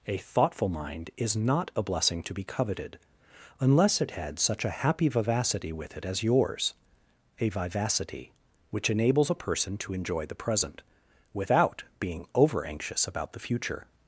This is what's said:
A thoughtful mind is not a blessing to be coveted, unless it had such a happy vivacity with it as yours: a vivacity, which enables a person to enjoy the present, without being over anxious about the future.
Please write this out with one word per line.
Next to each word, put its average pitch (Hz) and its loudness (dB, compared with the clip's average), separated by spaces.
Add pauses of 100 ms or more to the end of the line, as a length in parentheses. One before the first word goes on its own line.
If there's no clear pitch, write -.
A 101 -2
thoughtful 127 2
mind 80 -6
is 107 -2
not 131 0
a 107 0
blessing 87 0
to - -8
be 95 -6
coveted, 95 -4 (600)
unless 143 4
it 127 -2
had 76 -8
such - -2
a 110 -2
happy 156 0
vivacity 113 0
with 78 -8
it - -8
as 95 -2
yours: 117 2 (640)
a 113 2
vivacity, 90 -4 (400)
which - -2
enables 127 4
a 175 0
person 98 -4
to - -6
enjoy 87 -2
the - -10
present, 95 -2 (500)
without 123 2 (160)
being 82 -4
over 120 4
anxious - -4
about 78 -6
the - -12
future. - -4 (200)